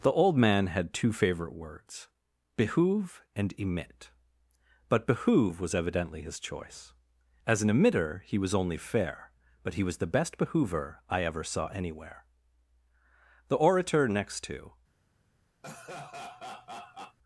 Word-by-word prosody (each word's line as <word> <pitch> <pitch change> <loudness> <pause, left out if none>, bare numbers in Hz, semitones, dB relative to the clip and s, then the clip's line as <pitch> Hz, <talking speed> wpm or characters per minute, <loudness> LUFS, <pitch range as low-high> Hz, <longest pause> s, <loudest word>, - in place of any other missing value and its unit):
The 135 - +5
old 165 +4 +5
man 105 -6 +5
had 90 -2 -3
two 120 -3 +1
favorite 85 -5 0
words 80 -2 -14 0.5
behoove 180 - +1
and 100 -3 -2
emit 90 -7 -6 0.8
but - - +2
behoove 85 0 +3
was 85 -3 -3
evidently 85 -3 -2
his 80 +3 -9
choice. - - -11 0.5
As 115 -2 +3
an 105 - +4
emitter 105 - +3
he 105 - -2
was 95 +1 0
only 90 -4 -1
fair, - - -3 0.3
but - - -6
he 100 - -1
was 90 -3 -4
the 100 - -2
best - - 0
behoover - - -2
I 90 0 0
ever 80 -2 -3
saw - - -3
anywhere. 80 -7 -10 1.2
The - - +2
orator 165 -3 +4
next 100 -1 -3
to - - -12
95 Hz, 130 wpm, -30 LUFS, 85-115 Hz, 1.2 s, The